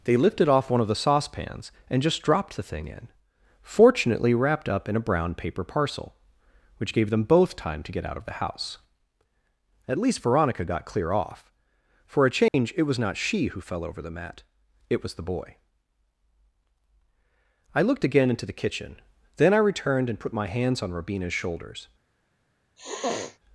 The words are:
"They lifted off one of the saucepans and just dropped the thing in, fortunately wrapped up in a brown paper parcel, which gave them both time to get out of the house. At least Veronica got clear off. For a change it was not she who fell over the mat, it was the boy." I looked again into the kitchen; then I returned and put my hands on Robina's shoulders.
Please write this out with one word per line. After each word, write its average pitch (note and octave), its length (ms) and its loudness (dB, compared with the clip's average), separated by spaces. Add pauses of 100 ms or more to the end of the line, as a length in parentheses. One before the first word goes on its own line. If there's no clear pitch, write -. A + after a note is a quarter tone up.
"They A#2+ 140 2
lifted E3 320 4
off C3+ 200 4
one B2 120 4
of G#2+ 60 0
the G#2+ 80 0
saucepans - 760 -2 (180)
and C3 120 0
just D#3 200 -2
dropped F3+ 340 0
the - 80 -6
thing D#2 240 -8
in, - 220 -14 (520)
fortunately G#3 720 6
wrapped C3+ 340 0
up G2 220 -2
in G#2 60 -2
a A#2 100 -2
brown E2+ 300 0
paper - 280 -6
parcel, - 520 -4 (600)
which - 160 -4
gave A2 160 4
them A2 140 2
both E3+ 320 6
time D2+ 280 -6
to - 80 -12
get F2+ 140 -6
out - 120 -6
of - 80 -12
the - 140 -12
house. - 400 -8 (1080)
At B2+ 120 -2
least A#3+ 220 0
Veronica B2+ 440 2
got E2+ 200 -4
clear E2+ 260 -4
off. - 400 -4 (540)
For C#3 200 2
a B2+ 60 2
change C#3+ 440 2
it E3 80 0
was C#3 160 0
not G2 180 -2
she F3 300 -2
who F#2 140 -6
fell F2 220 -6
over E2+ 180 -8
the E2 100 -10
mat, E2+ 320 -12 (460)
it - 140 0
was F#2 100 -8
the - 100 -10
boy." F2 340 -8 (2250)
I C#3+ 100 2
looked B3 200 2
again C3+ 260 4
into A#2+ 160 -2
the - 140 -10
kitchen; D#2 400 -6 (380)
then F3 160 6
I G#3+ 140 4
returned C3+ 420 0
and G#2+ 100 -4
put - 140 -8
my G#2 140 -2
hands A#2+ 340 -2
on F2+ 120 -4
Robina's F2 400 -4
shoulders. - 560 -8 (1700)